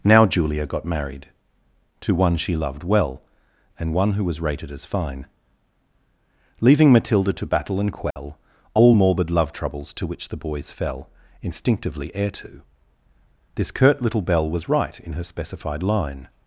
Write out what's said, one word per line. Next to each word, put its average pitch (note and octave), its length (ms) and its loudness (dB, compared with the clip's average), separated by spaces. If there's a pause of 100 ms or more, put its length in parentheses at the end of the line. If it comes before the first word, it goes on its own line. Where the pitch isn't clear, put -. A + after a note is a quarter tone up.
Now A2 220 8
Julia D2+ 400 -2
got D2 180 -6
married, C#2+ 440 -6 (720)
to G2+ 160 0
one F2 200 4
she E2 200 -2
loved D2 280 -4
well. F2 400 0 (540)
And, E2 180 -4
one G2 180 2
who G#2 100 -2
was E2 160 -2
rated D2+ 320 -6
as C#2+ 140 -12
fine; C#2 400 -6 (1300)
Leaving C#3+ 320 6
Matilda G2+ 420 4
to - 140 -6
battle E2+ 320 -2
and G2+ 120 -2
quell - 460 -8 (360)
All A#2+ 200 8
morbid F#2+ 380 4
love E2 220 2
troubles C#2+ 420 -8
to - 120 -6
which - 240 -8
the - 60 -8
boys D2 360 -8
fell C2+ 380 -8 (320)
Instinctively E2 680 -2
heir G2+ 200 -2
to. - 300 -16 (920)
This G2+ 160 -2
curt C3+ 320 2
little A2+ 200 0
belle E2 280 0
Was E2+ 180 -6
right C3+ 300 -2
in E2 140 -12
her D#2 100 -4
specified D#2+ 600 -6
line. D#2 440 -2 (180)